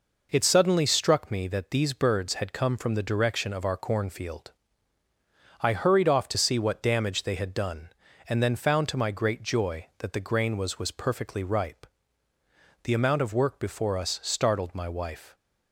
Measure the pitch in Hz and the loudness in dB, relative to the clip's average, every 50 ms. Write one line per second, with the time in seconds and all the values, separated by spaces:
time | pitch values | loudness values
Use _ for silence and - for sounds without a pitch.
0 | _ _ _ _ _ _ - 135 - - - 180 185 180 180 170 151 131 - - | _ _ _ _ _ _ 0 2 2 6 6 6 6 6 4 4 4 2 2 2
1 | - - 156 143 - - 110 95 92 90 101 98 90 _ - 131 151 143 131 _ | 4 4 4 4 2 -4 -4 -2 -2 -2 -2 -4 -4 _ 0 0 0 0 0 _
2 | 139 123 110 98 92 95 - - 123 98 - - 131 127 127 113 - 120 110 104 | 2 2 2 2 0 -4 -4 -6 -6 -6 -2 -2 0 0 0 -2 -2 -2 -2 -2
3 | 101 - 107 104 113 117 - - - 104 101 95 92 98 92 - - - 113 107 | 0 0 0 2 2 0 0 -2 -6 -4 -6 -4 -2 -2 -2 -2 -2 -2 -2 0
4 | 101 95 - - 90 85 78 - _ - _ _ _ _ _ _ _ _ _ _ | -2 -4 -6 -8 -8 -8 -8 -10 _ -20 _ _ _ _ _ _ _ _ _ _
5 | _ _ _ _ _ _ _ _ _ - - _ - 117 110 - - 180 190 196 | _ _ _ _ _ _ _ _ _ -20 -8 _ 0 0 0 2 2 4 4 4
6 | 185 160 139 131 - - - - - - 127 120 107 107 98 - - 117 117 117 | 4 4 2 2 0 -2 -2 -2 0 0 0 0 0 0 -2 0 0 2 2 2
7 | 110 101 95 - - 107 98 87 101 95 92 107 101 92 82 78 80 87 _ _ | 0 -2 -2 -4 -4 -4 -4 -4 -4 -4 -2 -4 -4 -4 -6 -8 -14 -18 _ _
8 | _ - - - - - 117 117 120 123 120 117 - 151 151 156 156 - - 131 | _ -20 -20 -20 -6 -2 0 2 2 2 0 2 2 2 2 2 0 -2 -2 -2
9 | 117 107 101 - 113 107 113 - 110 - - 117 104 90 82 80 - _ _ _ | -2 -2 -2 0 0 0 0 -2 -4 -2 0 0 0 0 -4 -8 -10 _ _ _
10 | - 98 - 107 95 - 117 113 113 113 110 98 95 92 - - 92 - - - | -10 -6 -6 -8 -4 0 0 0 0 0 0 -2 -4 -4 -4 -6 -8 -8 -8 -4
11 | - 135 120 - 110 - - 104 95 90 107 107 92 80 - _ - _ _ _ | -4 -4 -2 -2 -8 -8 -6 -6 -4 -2 -2 -2 -2 -4 -8 _ -20 _ _ _
12 | _ _ _ _ _ _ _ _ _ _ _ _ _ _ _ _ _ - 117 113 | _ _ _ _ _ _ _ _ _ _ _ _ _ _ _ _ _ 0 0 2
13 | 123 131 147 151 135 110 101 120 135 139 - _ 120 98 - - 110 104 98 92 | 2 2 2 2 0 -2 0 0 0 0 -2 _ -8 -8 -4 -2 -2 -2 -2 -2
14 | 90 - - - - - - - 127 113 107 98 92 87 - 90 87 87 85 87 | -4 -4 -6 -6 -4 -6 -2 2 2 2 2 2 -2 -6 -6 -8 -8 -6 -6 -6
15 | 87 82 78 - - - - _ _ _ _ _ _ _ | -6 -6 -8 -12 -16 -20 -20 _ _ _ _ _ _ _